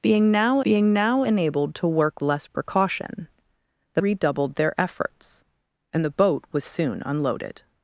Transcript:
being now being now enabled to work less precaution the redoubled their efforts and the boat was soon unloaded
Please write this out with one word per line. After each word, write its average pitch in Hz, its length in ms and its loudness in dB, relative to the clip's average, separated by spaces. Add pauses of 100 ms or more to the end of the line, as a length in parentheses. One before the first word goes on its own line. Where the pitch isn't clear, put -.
being 214 300 4
now 233 300 2
being 208 300 2
now 226 300 2
enabled 156 540 0
to 180 100 -2
work 160 360 0
less 143 260 -2
precaution - 800 -4 (680)
the 170 60 2
redoubled 143 580 0
their 156 220 0
efforts - 680 -6 (480)
and 160 120 0
the 147 60 -2
boat 185 420 0
was 147 120 -2
soon 127 420 -4
unloaded 143 560 -4 (200)